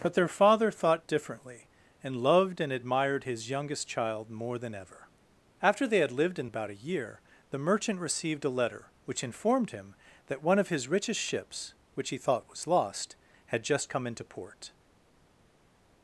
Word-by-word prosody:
But 175 - -1
their 180 -2 +5
father 215 +5 +6
thought 165 -3 +2
differently, 125 -6 -5 0.3
and 130 -1 -6
loved 180 +9 +5
and 155 -5 -1
admired 130 +2 +1
his 120 -2 -6
youngest 145 +1 -3
child 110 0 -3
more 115 +2 -6
than 120 -2 -9
ever. 95 -3 -16 0.5
After 205 +8 +5
they 225 -6 +4
had 140 - +3
lived 155 +7 0
in 140 - -4
about 110 -3 -6
a 100 +5 -16
year 185 +3 -5 0.3
the 140 - -5
merchant 195 +5 +1
received 155 -1 -2
a 130 -3 -1
letter, 120 -2 -2
which - - -4
informed 225 - +1
him 100 -1 -14 0.3
that 140 +2 -6
one 190 +4 +6
of 195 -2 +2
his 145 -8 -1
richest 200 - 0
ships, - - -4 0.2
which - - -4
he - - -4
thought - - 0
was - - -9
lost, - - +1 0.3
had 120 -1 -2
just 140 +4 0
come 135 -4 -3
into 115 -2 -7
port. - - -15
140 Hz, 175 wpm, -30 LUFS, 120-180 Hz, 0.5 s, father